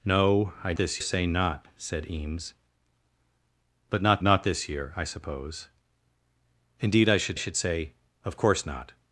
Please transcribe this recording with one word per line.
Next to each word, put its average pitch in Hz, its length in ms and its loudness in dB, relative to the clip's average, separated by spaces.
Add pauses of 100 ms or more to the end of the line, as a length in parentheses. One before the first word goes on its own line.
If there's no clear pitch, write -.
"No; 98 500 4 (100)
I 92 140 -2
this - 260 -2
say 90 280 -2
not," 85 500 0
said - 340 -8
Eames. 78 460 -8 (1400)
"But 101 120 0
not 104 200 4
not 98 220 6
this - 260 -2
year, 71 260 -8
I 87 80 -4
suppose. 76 680 -10 (1080)
Indeed, 110 300 4
I 101 80 4
should - 220 -4
should - 220 -8
say, 82 380 -4 (300)
of 98 120 -8
course 101 300 2
not." 67 260 -10 (200)